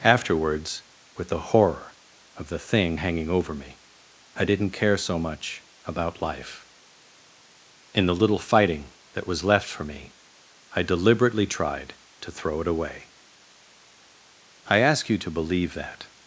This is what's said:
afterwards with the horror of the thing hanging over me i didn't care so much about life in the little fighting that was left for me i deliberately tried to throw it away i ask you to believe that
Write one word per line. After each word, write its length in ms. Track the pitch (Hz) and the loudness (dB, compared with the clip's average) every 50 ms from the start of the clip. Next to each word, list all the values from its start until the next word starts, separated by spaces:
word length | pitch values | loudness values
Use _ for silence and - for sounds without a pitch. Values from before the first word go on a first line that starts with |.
| - | 6
afterwards 800 | 113 120 123 - - 90 80 78 78 78 78 80 - - - - - - - - - - | 6 4 4 4 0 0 2 2 0 -2 -2 -4 -8 -12 -12 -14 -20 -20 -20 -20 -18 -10
with 120 | - 90 | -10 -6
the 120 | - - - | -4 -4 -4
horror 560 | - - - 113 104 87 71 - - - - - _ - - _ _ _ _ | -2 4 6 6 6 6 4 -2 -12 -18 -20 -20 _ -20 -20 _ _ _ _
of 140 | - 73 - | -16 -10 -8
the 80 | 87 | -8
thing 400 | 82 - - - 110 92 85 80 | -8 -4 0 2 2 4 2 0
hanging 340 | 76 78 90 85 82 80 80 | -2 -2 -2 -2 -2 -2 0
over 240 | 90 90 85 - 78 | 0 0 0 -2 -8
me 260 | 71 69 - - - _ _ - - - _ _ _ _ _ _ | -12 -12 -16 -20 -20 _ _ -20 -20 -20 _ _ _ _ _ _
i 100 | - 98 | -2 0
didn't 240 | 95 101 95 104 95 | 0 2 2 0 -2
care 260 | 95 - 113 104 101 | 0 0 2 2 2
so 240 | 92 - - 90 85 | 2 0 -2 -2 -2
much 440 | 82 80 78 - - - - - - _ _ _ - | -2 -4 -6 -8 -10 -12 -12 -14 -18 _ _ _ -12
about 380 | - 80 82 85 85 85 - | -10 -6 -4 -4 -4 -4 -4
life 440 | 85 80 73 65 64 - - - - - _ _ _ _ _ _ _ - _ - _ _ _ _ _ _ _ _ _ _ _ _ _ _ - | -6 -6 -6 -8 -12 -16 -16 -18 -20 -20 _ _ _ _ _ _ _ -20 _ -20 _ _ _ _ _ _ _ _ _ _ _ _ _ _ 0
in 120 | 95 92 | 0 2
the 100 | 90 87 | 2 2
little 220 | 87 110 104 107 | 2 2 2 2
fighting 540 | 90 - - 117 110 104 92 80 73 71 - - _ _ _ - | -2 0 2 4 4 6 4 2 -4 -8 -14 -20 _ _ _ -12
that 140 | 98 - | -10 -6
was 160 | 92 90 78 85 | -6 -6 -2 2
left 240 | 98 104 98 - | 4 4 4 2
for 160 | - - - | -4 -10 -10
me 300 | 78 73 73 - 58 67 - _ _ _ _ - _ _ _ _ _ _ | -10 -10 -10 -14 -16 -20 -20 _ _ _ _ -20 _ _ _ _ _ _
i 100 | - 95 | -4 -4
deliberately 640 | 87 76 90 85 92 110 120 107 123 120 113 107 101 | 0 0 0 4 4 4 6 6 4 0 2 0 -2
tried 480 | 92 - - 85 73 71 67 67 65 - - - - - _ | -2 -2 -4 -2 -2 -4 -6 -10 -14 -18 -20 -20 -20 -20 _
to 100 | - - | -16 -16
throw 300 | 71 - - 80 76 80 | -14 -8 -6 -4 -4 -2
it 80 | 82 87 | -2 -2
away 420 | 82 80 80 71 69 - - - - - - - - _ - _ - _ _ - - _ - _ _ _ - _ _ - _ _ _ _ _ _ _ - _ | -2 -2 -2 -6 -8 -14 -18 -20 -20 -20 -20 -20 -20 _ -20 _ -20 _ _ -20 -20 _ -20 _ _ _ -20 _ _ -20 _ _ _ _ _ _ _ -20 _
i 120 | - 104 104 | 2 4 4
ask 300 | 123 147 151 143 - - | 6 4 2 0 0 0
you 100 | 110 90 | -2 -2
to 120 | - 87 | -2 -4
believe 440 | 78 82 80 80 90 90 87 80 - | -4 -4 -2 0 0 0 0 -2 -4
that 340 | 80 - - - - - - - - - | -8 -10 -10 -12 -16 -20 -20 -20 -20 -20